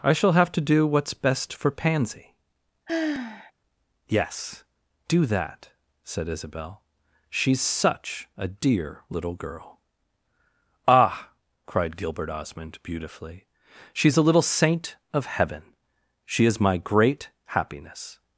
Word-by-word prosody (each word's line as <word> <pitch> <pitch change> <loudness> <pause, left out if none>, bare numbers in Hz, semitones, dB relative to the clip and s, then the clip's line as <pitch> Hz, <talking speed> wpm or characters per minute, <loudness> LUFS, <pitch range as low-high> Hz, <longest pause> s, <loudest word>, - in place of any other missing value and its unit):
I - - +5
shall 190 +5 +4
have 175 0 +5
to 175 - 0
do 155 +1 +4
what's 145 -1 +1
best 130 -1 -1
for 145 - 0
Pansy." 150 -5 -2 1.7
"Yes, - - -3 0.5
do 170 -2 +4
that," 100 -5 -4 0.3
said 80 - -6
Isabel. 80 +4 -9 0.5
"She's 130 +9 +1
such - - 0
a 95 - -6
dear 100 - -2
little 85 0 -6
girl." - - -13 1.1
"Ah," - - +6 0.4
cried 85 -2 -2
Gilbert 80 0 -6
Osmond 80 +1 -10
beautifully, 85 +1 -11 0.5
"she's 155 -1 +4
a 160 - +7
little 165 +1 +6
saint 165 +2 +2 0.2
of 145 -4 0
heaven! - - -3 0.5
She 115 - +2
is 115 -1 +2
my 95 -2 +4
great 110 +9 +2 0.2
happiness!" 70 -1 -6
110 Hz, 120 wpm, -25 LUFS, -, 1.7 s, a